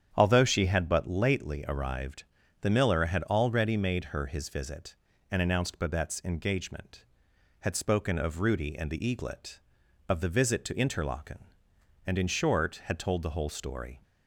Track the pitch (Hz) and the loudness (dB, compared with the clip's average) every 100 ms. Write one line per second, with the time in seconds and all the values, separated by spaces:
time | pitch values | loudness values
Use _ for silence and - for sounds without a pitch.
0 | _ - 104 123 131 - 95 98 80 85 | _ 4 6 8 6 4 4 2 4 2
1 | - 90 123 139 76 73 - 71 67 65 | 2 0 2 0 -2 -6 -4 -4 -2 -4
2 | 67 - - _ _ _ 101 110 131 85 | -8 -10 -20 _ _ _ 2 4 4 4
3 | 82 87 - 104 123 117 110 107 95 90 | 2 0 0 2 2 2 2 2 0 0
4 | - 73 67 76 - 73 67 73 - _ | -2 -6 -4 -6 -6 -8 -8 -10 -14 _
5 | _ _ _ 95 87 90 87 - 85 82 | _ _ _ 0 2 2 0 -4 -2 -2
6 | 76 - 92 82 101 95 - - - - | -2 -4 -4 -2 -2 -2 -4 -12 -16 -20
7 | _ _ _ _ _ _ 104 - - 104 | _ _ _ _ _ _ -4 -2 2 2
8 | - 85 80 78 110 98 76 73 78 73 | 2 0 -2 0 0 2 -2 -4 -6 -2
9 | 120 127 64 - - - _ _ _ _ | -4 -4 -6 -10 -16 -20 _ _ _ _
10 | - 92 90 98 127 120 - 95 135 - | -4 0 2 2 2 0 -4 -2 -2 -2
11 | 73 65 - - - _ _ _ _ _ | -4 -4 -10 -16 -18 _ _ _ _ _
12 | - 92 90 - 160 95 82 - - 104 | -4 0 0 0 2 2 2 -4 -8 -4
13 | - 90 82 85 73 - 69 64 60 62 | -2 -2 -2 -4 -4 -4 -8 -8 -10 -14
14 | _ _ | _ _